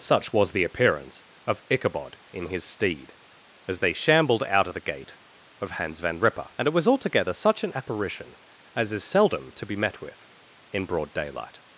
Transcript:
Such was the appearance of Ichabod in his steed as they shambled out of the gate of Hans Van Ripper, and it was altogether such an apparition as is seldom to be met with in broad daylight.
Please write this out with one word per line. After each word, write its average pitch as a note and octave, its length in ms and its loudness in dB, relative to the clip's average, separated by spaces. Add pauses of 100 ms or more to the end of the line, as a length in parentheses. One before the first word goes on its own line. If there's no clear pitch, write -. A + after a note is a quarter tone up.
Such - 320 2
was G2+ 180 4
the F#2+ 120 0
appearance E2 600 0 (200)
of A2 240 -2
Ichabod E2+ 480 -2 (160)
in F2+ 140 -8
his F2 180 -4
steed D#2 480 -2 (540)
as F2+ 120 -4
they F2+ 140 2
shambled D#3 540 4
out G2 200 4
of F2+ 60 -8
the F2+ 60 -8
gate C#2 380 -8 (420)
of F#2+ 120 -6
Hans D#2+ 280 -6
Van E2 200 -2
Ripper, F#2+ 380 0
and B2 100 -2
it D3+ 60 0
was E3+ 140 2
altogether A#2+ 480 2
such - 280 2
an F#3+ 120 -4
apparition G#2 600 -6 (400)
as A2+ 160 0
is G#2 120 -2
seldom F#2+ 480 2
to - 120 -10
be G2 120 -6
met G2+ 260 -2
with - 260 -16 (440)
in F#2+ 160 -4
broad E2 260 -2
daylight. C2+ 460 -8 (180)